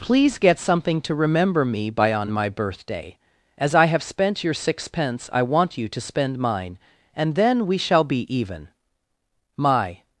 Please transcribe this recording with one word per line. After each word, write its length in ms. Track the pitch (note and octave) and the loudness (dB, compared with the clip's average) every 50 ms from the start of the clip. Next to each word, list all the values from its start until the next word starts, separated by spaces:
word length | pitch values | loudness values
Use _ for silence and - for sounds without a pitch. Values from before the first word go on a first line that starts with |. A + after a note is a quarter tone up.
"Please 380 | - - A#3+ C4+ C#4 D4 - - | 0 2 2 4 4 2 2 4
get 180 | - F3+ E3+ | 4 4 4
something 420 | - - - F3 E3+ - F3 D#3+ D#3+ | 4 2 0 0 2 2 0 -2 -2
to 120 | - - D#3+ | -2 -4 -2
remember 500 | D3 D#3 D#3 D#3 D#3+ F3+ G3 F3+ D#3+ C3+ | 0 2 2 2 2 2 2 2 0 0
me 280 | B2+ A2+ G#2 G#2+ A2 | 0 -2 -2 -4 -4
by 200 | A2 A2+ G#2+ A2 | 2 2 2 2
on 200 | A2 G#2+ G#2 G#2 | 2 0 -2 -2
my 180 | G#2+ G#2+ G#2 G#2 | -2 -2 -2 -2
birthday. 680 | G2+ - G#2+ G2 F#2+ - - - G#2+ F2 D#2 F2 - _ _ _ _ _ _ _ _ | -2 -4 -4 -4 -6 -8 -10 -10 -10 -10 -10 -14 -20 _ _ _ _ _ _ _ _
As 200 | - C3+ D3 D3+ | -4 -2 4 6
I 100 | E3 E3 | 6 6
have 160 | D#3+ E3 D3+ | 6 2 -2
spent 420 | - - - - F#3+ G3 G3+ - - | -4 -6 -4 -2 -2 -2 -2 -2 -4
your 120 | E3+ D3 | -4 -4
sixpence, 760 | - - D#3+ D#3 - - - - E3+ D3+ C3 A#2+ A#2+ - - | -2 -2 -4 -4 -4 -10 -8 -6 -4 -4 -4 -4 -8 -10 -4
I 120 | - B2+ B2+ | 0 0 0
want 340 | B2 C#3+ D#3+ F3+ F3 - | 2 2 2 2 0 -2
you 100 | - A2+ G#2 | -8 -8 -6
to 120 | - B2 | -6 -8
spend 380 | - - - D3 C#3 C3+ C3+ B2+ | -10 -6 -4 -2 -2 -2 -2 -2
mine, 400 | B2+ A#2+ A2 F#2+ F#2 F2+ F2+ - _ _ _ _ _ _ _ | -2 -2 -2 -2 -4 -8 -12 -16 _ _ _ _ _ _ _
and 200 | D3+ D#3 D#3+ D3+ | -2 -2 -2 2
then 320 | F3 G#3 A#3+ B3+ A#3+ A3 | 2 2 2 2 2 0
we 100 | F3 F#3+ | 0 -2
shall 260 | F3+ - - F#3 D#3+ D#3+ | -2 0 2 4 2 4
be 200 | C3+ C#3 B2 A2 - C3 | 2 -2 -2 -2 -2 -4
even. 340 | B2+ A2+ F#2 F2+ D#2 D2+ - _ _ _ _ _ _ _ _ _ _ _ _ _ _ _ _ _ | -4 -4 -4 -8 -14 -14 -20 _ _ _ _ _ _ _ _ _ _ _ _ _ _ _ _ _
My 460 | - C#3+ C#3+ C3 A#2+ G#2 F2+ F2+ - _ _ _ _ | -2 0 2 2 2 0 -4 -8 -14 _ _ _ _